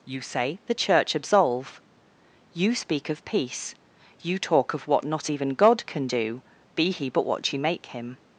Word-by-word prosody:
You 130 0 -9
say 135 +7 -3
the 235 - 0
church 235 - +3
absolve, 145 -5 +2 0.7
you 200 +8 +1
speak 155 - -3
of 155 0 -5
peace; 125 - -3 0.5
You 180 +3 -2
talk 135 - +2
of 150 -2 -7
what 145 - +3
not 150 +1 -3
even 145 -2 -2
God 220 - +6
can 140 -5 -4
do, 120 0 -2 0.3
Be 165 +3 +2
He 155 -8 -3
but - - +1
what - - -1
you 140 - -3
make 155 +4 -2
Him. 120 +1 -11
145 Hz, 180 wpm, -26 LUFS, 130-170 Hz, 0.7 s, God